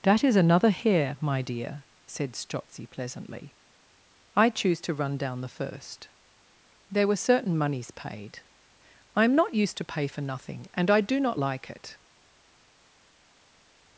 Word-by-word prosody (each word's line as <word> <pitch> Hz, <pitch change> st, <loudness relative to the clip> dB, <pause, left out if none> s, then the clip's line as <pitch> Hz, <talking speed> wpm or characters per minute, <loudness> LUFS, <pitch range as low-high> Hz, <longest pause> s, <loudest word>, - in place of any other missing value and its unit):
"That 205 Hz, +4 st, +5 dB
is 265 Hz, -5 st, +5 dB
another 180 Hz, +3 st, +6 dB
hare, 170 Hz, -, +1 dB
my 140 Hz, -3 st, 0 dB
dear," 125 Hz, +3 st, -8 dB, 0.2 s
said 135 Hz, -5 st, -6 dB
Strozzi -, -, -8 dB
pleasantly. 125 Hz, -1 st, -11 dB, 0.8 s
"I 215 Hz, +4 st, +7 dB
choose 185 Hz, -7 st, 0 dB
to 170 Hz, -, -3 dB
run 140 Hz, -2 st, -3 dB
down 130 Hz, -2 st, -5 dB
the 130 Hz, -, -7 dB
first. -, -, -10 dB, 0.8 s
There 205 Hz, 0 st, +2 dB
were 205 Hz, -, +3 dB
certain 200 Hz, -4 st, +2 dB
moneys 145 Hz, -5 st, -2 dB
paid. 105 Hz, 0 st, -13 dB, 0.7 s
I 215 Hz, -, +5 dB
am 250 Hz, +4 st, +5 dB
not 330 Hz, -5 st, +3 dB
used 210 Hz, -4 st, +1 dB
to -, -, -4 dB
pay 145 Hz, -3 st, -4 dB
for 145 Hz, +1 st, -9 dB
nothing 135 Hz, -1 st, -9 dB
and 180 Hz, +1 st, +1 dB
I 210 Hz, +1 st, +7 dB
do 265 Hz, +7 st, 0 dB
not 245 Hz, -4 st, 0 dB
like 135 Hz, -1 st, -3 dB
it. -, -, -14 dB
165 Hz, 150 wpm, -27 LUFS, 135-205 Hz, 0.8 s, I